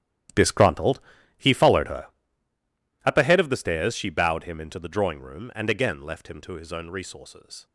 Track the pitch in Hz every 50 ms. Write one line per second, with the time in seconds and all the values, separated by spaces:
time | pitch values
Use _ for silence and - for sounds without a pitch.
0 | _ _ _ _ _ - _ 104 - - - - 107 92 - - 82 113 - -
1 | _ - - _ _ _ _ _ - 135 123 - 156 143 104 80 71 - 73 65
2 | - - _ _ _ _ _ _ _ _ _ _ _ _ _ _ _ _ _ _
3 | _ - - 160 135 131 175 185 175 139 127 - - 92 85 80 85 113 - -
4 | - 98 78 - 87 82 82 82 - 87 82 78 80 80 - 92 80 85 - 104
5 | 101 90 78 69 65 65 67 85 113 123 - 110 110 110 107 98 131 113 82 69
6 | 69 78 80 - - - 80 78 - - 92 78 82 78 85 82 82 82 90 95
7 | 90 - - 73 65 - - - _ _ - - - _